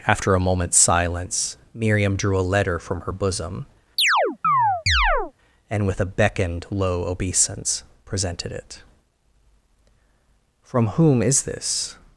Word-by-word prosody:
After -, -, +2 dB
a 95 Hz, -, +3 dB
moment's 90 Hz, -1 st, +1 dB
silence, 85 Hz, +1 st, +3 dB, 0.2 s
Miriam 105 Hz, -3 st, 0 dB
drew 95 Hz, -1 st, -1 dB
a -, -, +1 dB
letter 95 Hz, -2 st, 0 dB
from 85 Hz, +1 st, -8 dB
her -, -, -8 dB
bosom, 100 Hz, +8 st, -5 dB, 2.0 s
and 105 Hz, -2 st, -2 dB
with 95 Hz, +1 st, -3 dB
a 105 Hz, -, 0 dB
beckoned 95 Hz, -3 st, -2 dB
low 90 Hz, -3 st, -3 dB
obeisance 90 Hz, +1 st, 0 dB, 0.2 s
presented 95 Hz, -3 st, -5 dB
it. -, -, -15 dB, 1.8 s
'From 120 Hz, -3 st, -1 dB
whom 150 Hz, -3 st, +3 dB
is 130 Hz, +4 st, +4 dB
this? -, -, -4 dB
95 Hz, 115 wpm, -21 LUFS, 90-105 Hz, 2.0 s, is